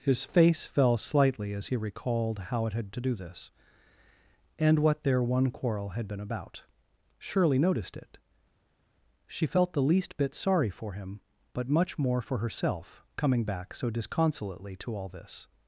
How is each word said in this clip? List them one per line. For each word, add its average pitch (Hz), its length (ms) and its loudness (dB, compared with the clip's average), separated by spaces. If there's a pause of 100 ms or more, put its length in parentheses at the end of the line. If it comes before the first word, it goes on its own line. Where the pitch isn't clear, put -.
His - 240 2
face 165 400 4
fell 123 320 2
slightly 127 560 0
as 101 140 -6
he 127 100 0
recalled 113 640 -2 (100)
how 113 160 -2
it 107 80 -4
had 104 180 -6
to 123 100 -8
do 127 140 0
this, 92 360 -12 (1080)
and 156 200 4
what 151 260 2
their 127 180 2
one 127 280 2
quarrel 104 400 -4
had 110 160 -6
been 101 140 -6
about. 104 420 -8 (560)
Shirley 147 400 2
noticed 147 380 0
it. - 220 -16 (1080)
She - 180 -2
felt 180 280 0
the 143 80 2
least 170 340 2
bit 139 180 0
sorry 165 360 0
for 104 240 -8
him, 101 260 -8 (320)
but 127 160 -4
much 160 300 2
more 127 240 2
for 123 160 -4
herself, 107 680 -4 (140)
coming 127 260 2
back 92 300 -4
so 120 160 -2
disconsolately 107 880 -2
to 113 180 -6
all 95 140 -6
this. - 380 -14 (200)